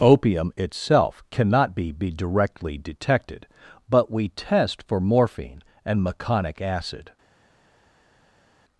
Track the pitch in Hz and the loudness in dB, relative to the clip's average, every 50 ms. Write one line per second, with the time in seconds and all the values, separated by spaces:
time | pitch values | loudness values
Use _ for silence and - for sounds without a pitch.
0 | 117 120 139 135 - 117 95 82 82 87 - - 95 85 - - - - 156 135 | 10 8 8 8 6 -2 -2 -2 -4 -6 -4 -6 -6 -6 -6 -12 -2 2 2 2
1 | 80 52 - - - _ - - 117 98 113 135 139 - 95 - 87 82 73 78 | 2 0 -4 -12 -20 _ -2 0 2 2 2 2 2 0 -2 -6 -6 -6 -6 -6
2 | 98 92 82 78 92 87 90 104 101 - _ - 87 80 73 71 69 - 76 _ | -6 -6 -6 -6 -6 -2 0 0 0 0 _ -10 -10 -10 -10 -8 -12 -12 -14 _
3 | - - 135 120 - - 92 - - _ _ _ - - - - _ - 123 123 | -2 0 0 0 -2 -8 -18 -18 -20 _ _ _ -20 -20 -20 -20 _ 2 2 2
4 | 113 - 110 110 107 98 _ - - - 202 202 131 95 - - - _ 110 95 | 2 2 -2 -4 -4 -4 _ -10 -4 0 2 2 2 0 -4 -12 -6 _ -2 0
5 | 92 98 117 123 120 110 - - 71 - 69 69 _ _ _ _ _ - 104 101 | 2 2 4 4 2 2 0 -12 -14 -14 -16 -20 _ _ _ _ _ -2 -2 0
6 | 92 90 90 _ - - 120 104 92 78 76 - 95 95 92 87 - - - - | -2 -2 -4 _ -4 -2 -2 -2 -2 -6 -8 -8 -6 -6 -6 -6 -6 -10 -14 -14
7 | - - _ _ _ _ _ _ _ _ _ _ _ _ _ _ _ _ _ _ | -18 -20 _ _ _ _ _ _ _ _ _ _ _ _ _ _ _ _ _ _
8 | _ _ _ _ _ _ _ _ _ _ _ _ _ _ _ | _ _ _ _ _ _ _ _ _ _ _ _ _ _ _